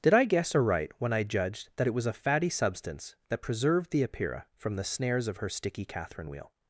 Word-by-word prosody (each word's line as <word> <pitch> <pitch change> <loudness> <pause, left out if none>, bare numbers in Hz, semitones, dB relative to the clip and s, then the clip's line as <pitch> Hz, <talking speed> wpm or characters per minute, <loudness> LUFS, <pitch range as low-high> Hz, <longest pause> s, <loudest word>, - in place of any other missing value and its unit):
Did - - +8
I 245 +4 +9
guess 170 -8 +2
aright 110 - +3
when 120 -1 -1
I 110 -1 +2
judged 105 -1 -3
that 125 - +1
it 125 - +2
was 120 0 -1
a 115 - 0
fatty 150 +5 +2
substance 90 - -3
that - - -3
preserved 155 +9 +1
the 145 -4 +3
Epeira - - -5
from 105 -2 -4
the 95 - -4
snares 125 +1 0
of 105 - -4
her - - -4
sticky - - -5
Catherine 80 -3 -9
wheel? 70 -1 -13
120 Hz, 225 wpm, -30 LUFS, 100-150 Hz, -, I